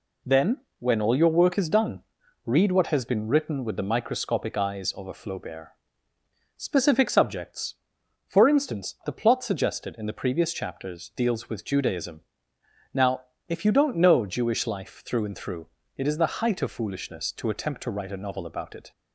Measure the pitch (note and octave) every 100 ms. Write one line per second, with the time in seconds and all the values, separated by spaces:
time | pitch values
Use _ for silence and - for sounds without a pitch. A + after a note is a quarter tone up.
0 | _ _ B2 C3 D#3+ C4+ _ _ A#2+ A2
1 | G#2+ C3 E3 D#3+ F3 F#3+ E3 G#3 G3 D#3+
2 | _ _ _ _ - C3+ G3 F3+ - C#3+
3 | A#2 A2+ A2 D3 D#3 C#3+ A2+ G2 G2 A#2
4 | - A#2+ - A2+ A2+ G#2 G2 G2+ F#2+ -
5 | F#2+ - G#2+ F#2+ F2+ D#2+ D#2+ _ _ _
6 | _ _ _ _ _ _ - C#4 C#4 C4
7 | B3 - A#2+ F#2+ E2+ - - - _ _
8 | _ _ _ G3 B3+ D4 - G#2 - -
9 | - - G#3+ B3+ - E3+ A2+ - G2 F2+
10 | G#2+ - B2+ C#3+ E3 - F#2+ - F#2+ F2
11 | - - A#2+ A2+ - G#2 - C#3 B2+ F#2
12 | E2+ D#2 _ _ _ _ _ _ _ C3
13 | B2+ B2+ - _ _ E3 G#3 A3 D4 F3+
14 | F3+ D3 G2+ B2 A#2 A2+ - G2 F#2 -
15 | - B2 G#2 G2 - F2 D#2+ _ _ -
16 | C#3 D3+ D#3 - A#3 G3 B2 - A2 F#2+
17 | - E2 - - A2+ G#2 - C#3+ - G2+
18 | F#2+ F#2+ G2+ F#2+ E2+ E2+ E2 - - _
19 | _